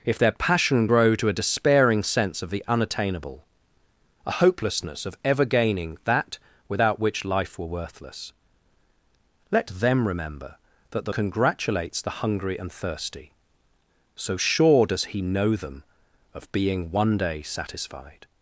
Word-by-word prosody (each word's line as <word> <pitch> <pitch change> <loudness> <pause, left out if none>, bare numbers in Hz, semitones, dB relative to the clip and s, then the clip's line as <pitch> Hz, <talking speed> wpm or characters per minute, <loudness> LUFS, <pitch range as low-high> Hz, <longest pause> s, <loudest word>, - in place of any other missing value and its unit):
If 115 -1 -1
their 115 -2 +5
passion 135 - +3
grow 115 0 +5
to 110 -2 +1
a 105 - -2
despairing 125 -2 +4
sense 95 -7 0
of 95 - -9
the 100 0 -4
unattainable, 105 -7 -2 0.8
a - - -5
hopelessness 175 - +1
of - - -9
ever 140 +1 +3
gaining 105 -10 0
that - - 0 0.3
without 105 +1 +1
which 110 -2 -1
life 95 0 -3
were 85 - -7
worthless, 85 0 -10 1.2
let - - +2
them 120 +4 +1
remember 75 -7 -7 0.4
that - - -5
the - - -4
Congratulates 100 -4 -1
the - - -7
hungry 95 -3 -3
and 90 0 -10
thirsty, - - -8 0.8
so 95 - -4
sure 145 - +5
does 95 -2 -1
he 100 - -6
know 100 +4 0
them 70 -8 -12 0.5
of - - -15
being 95 -4 -2
one 105 +1 +2
day 80 -6 -3
satisfied. 75 - -9
105 Hz, 140 wpm, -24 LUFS, 95-115 Hz, 1.2 s, their